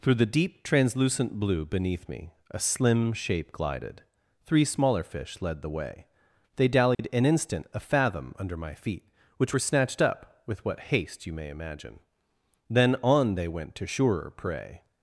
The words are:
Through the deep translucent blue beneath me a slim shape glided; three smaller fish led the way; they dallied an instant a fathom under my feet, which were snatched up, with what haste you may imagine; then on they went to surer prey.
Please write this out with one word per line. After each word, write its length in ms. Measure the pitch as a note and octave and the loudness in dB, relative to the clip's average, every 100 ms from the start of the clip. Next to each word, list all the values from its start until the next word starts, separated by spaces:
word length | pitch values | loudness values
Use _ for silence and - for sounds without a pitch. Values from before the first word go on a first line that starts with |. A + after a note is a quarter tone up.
Through 140 | C3+ | 2
the 100 | A#2+ | 2
deep 380 | A#2 D3+ F#3+ _ | 2 2 -2 _
translucent 760 | - D3 C3 B2+ C3 - A#2+ G#2+ | 0 2 2 2 0 0 -4 -2
blue 240 | G2+ E2+ | -2 0
beneath 460 | D#2 F#2+ F#2 F2 - | -2 -2 -2 -4 -8
me 220 | B1+ E2 _ _ | -12 -12 _ _
a 100 | - | -6
slim 540 | - - B2 A#2 A2+ | -4 2 4 4 2
shape 380 | A2+ - F2 - | -4 -4 -4 -4
glided; 500 | - D2+ C2 A1 - _ _ _ _ | -6 -4 -4 -10 -14 _ _ _ _
three 220 | - D#3 | 0 2
smaller 380 | C#3+ - C3+ G2+ | 2 2 2 2
fish 400 | D#2 D2+ C2 - | -2 -10 -10 -8
led 180 | F2 D#2 | -6 -6
the 80 | D2 | -6
way; 380 | D#2 C2+ G1+ - _ _ _ _ | -6 -8 -12 -20 _ _ _ _
they 120 | - C3 | 0 4
dallied 400 | B2+ B2 B2 - | 4 4 2 0
an 100 | B2 | 2
instant 440 | C3+ D#3+ - E2 - | 4 4 0 -6 -6
a 80 | - | -10
fathom 540 | - C#3+ B2+ F2 B1+ - | -2 0 2 -2 -10 -10
under 180 | F#2+ E2+ | -8 -6
my 180 | D#2+ | -8
feet, 340 | D#2 - F2+ _ _ _ _ | -8 -8 -8 _ _ _ _
which 180 | C3 | 0
were 140 | C3 - | 0 2
snatched 340 | C#3+ B2+ - | 2 2 2
up, 400 | D3+ - - _ | 0 0 -14 _
with 220 | - G#2 G#2+ | -10 -6 -4
what 260 | - - | -6 -2
haste 320 | B2 D2+ - | -2 -2 -10
you 80 | - | -10
may 160 | D#2+ D2+ | -8 -8
imagine; 520 | D2 D#2+ C#2+ A1+ A1 _ _ _ _ _ _ _ | -10 -10 -10 -14 -20 _ _ _ _ _ _ _
then 280 | A#2 B2 B2+ | 4 6 4
on 400 | B2 C#3+ A#2+ F2+ | 4 4 4 0
they 120 | E2+ | -2
went 260 | E2 D2+ - | -4 -8 -8
to 100 | |
surer 480 | F#2+ - C3 F2+ - | -6 2 2 2 -4
prey. 500 | - F#2+ D2 G1+ F2 _ _ | -8 -6 -6 -10 -18 _ _